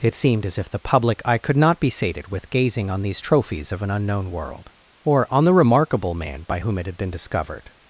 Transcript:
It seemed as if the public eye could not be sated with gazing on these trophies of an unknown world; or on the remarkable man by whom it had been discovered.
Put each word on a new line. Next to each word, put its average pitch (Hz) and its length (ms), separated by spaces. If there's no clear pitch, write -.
It 113 140
seemed 113 320
as 95 120
if 101 120
the 120 100
public 117 460
eye 120 140
could 139 180
not 160 240
be 147 80
sated 85 400
with 98 220
gazing 117 380
on 98 120
these 98 180
trophies 98 540
of 95 100
an 98 80
unknown 101 400
world; - 400
or 139 300
on 139 100
the 180 100
remarkable 120 600
man 76 300
by 90 160
whom 98 200
it 87 80
had 92 120
been 92 140
discovered. 82 600